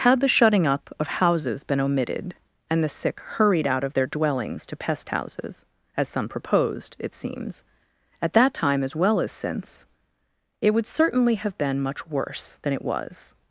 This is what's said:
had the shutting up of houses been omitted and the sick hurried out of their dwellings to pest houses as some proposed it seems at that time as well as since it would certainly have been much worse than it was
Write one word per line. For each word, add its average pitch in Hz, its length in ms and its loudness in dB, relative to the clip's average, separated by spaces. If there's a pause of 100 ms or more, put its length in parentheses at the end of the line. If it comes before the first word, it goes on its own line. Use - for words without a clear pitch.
had 247 180 6
the 269 80 2
shutting 214 380 4
up 139 240 0 (100)
of 147 80 0
houses 165 560 0
been 139 160 0
omitted 139 540 -2 (380)
and 165 120 2
the 156 60 0
sick - 300 -4
hurried 190 480 2
out 131 160 0
of 139 100 -4
their 131 140 2
dwellings 135 580 -2
to - 100 -10
pest - 340 -4
houses - 580 -6 (280)
as 143 140 0
some 117 180 -2
proposed - 720 0
it - 160 -6
seems - 500 -8 (560)
at 165 140 -2
that 254 180 6
time 143 300 0
as 131 140 -4
well 190 240 2
as 120 120 0
since - 540 -6 (760)
it 208 120 4
would 220 160 0
certainly 247 480 2
have 202 240 -4
been 139 200 0
much 139 280 -4
worse - 560 -4
than 139 100 0
it - 80 -4
was 73 540 -6 (160)